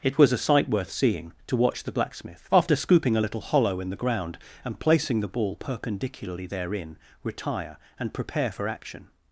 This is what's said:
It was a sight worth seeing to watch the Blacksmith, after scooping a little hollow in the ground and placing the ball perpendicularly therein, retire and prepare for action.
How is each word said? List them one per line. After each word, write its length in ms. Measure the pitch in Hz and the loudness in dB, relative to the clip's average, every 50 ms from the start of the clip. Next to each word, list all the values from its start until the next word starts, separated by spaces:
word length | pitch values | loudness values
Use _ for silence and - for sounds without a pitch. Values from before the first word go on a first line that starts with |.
It 160 | - 139 135 | 0 0 6
was 160 | - 151 117 123 | 8 6 6 6
a 40 | |
sight 300 | 107 - - 147 143 - | 0 2 4 4 4 4
worth 220 | 131 117 101 92 - | 2 0 0 0 -4
seeing 420 | - - 143 120 98 80 82 85 - _ - | -2 2 2 2 2 0 -6 -12 -16 _ -6
to 120 | - 135 117 | -4 0 2
watch 260 | 120 123 - - - | 2 2 0 -2 -10
the 80 | 123 | -6
Blacksmith, 560 | - 127 120 - - - - 92 85 - - - | -4 -2 -4 -4 -6 -14 -14 -14 -14 -16 -4 4
after 240 | 196 185 - - 156 | 4 4 6 6 2
scooping 440 | - - - 185 165 - 131 113 110 | 0 4 4 4 6 6 4 2 2
a 40 | |
little 200 | 110 104 - 110 | 0 0 -4 -6
hollow 400 | - - - 143 120 101 95 92 | -4 2 2 4 4 4 0 -2
in 100 | 92 92 | -4 -6
the 60 | 98 | -4
ground 420 | - 120 123 117 104 87 82 82 - - - - - - | -2 -2 -2 -2 -2 -4 -6 -8 -12 -16 -20 -20 -12 -10
and 140 | 123 110 - | -10 -8 -2
placing 440 | - 156 165 151 - - 123 110 | 2 2 2 2 2 0 0 -2
the 60 | 104 95 | -2 -2
ball 280 | - 123 110 98 - | -2 -2 -2 -2 -4
perpendicularly 920 | - - - 127 110 - 123 107 98 127 127 - - - 92 90 87 92 | -6 -6 -8 -8 -6 -4 -6 -4 -4 -6 -8 -8 -10 -8 -8 -8 -8 -8
therein, 520 | 87 101 92 90 90 101 98 85 80 82 - _ - - _ - | -8 -6 -6 -4 -4 -4 -6 -6 -8 -14 -16 _ -20 -20 _ -10
retire 540 | 113 - - - 151 127 98 82 78 78 - _ _ _ - | -8 -8 -6 -6 -4 -4 -4 -6 -8 -12 -18 _ _ _ -8
and 160 | 127 110 - | -8 -6 -6
prepare 380 | - 117 - - 156 135 110 | -6 -8 -4 -4 -2 -2 -2
for 160 | 92 - 101 107 | -4 -4 -6 -6
action. 400 | 110 - - - - - 92 - _ _ _ _ | -6 -8 -12 -16 -16 -16 -18 -20 _ _ _ _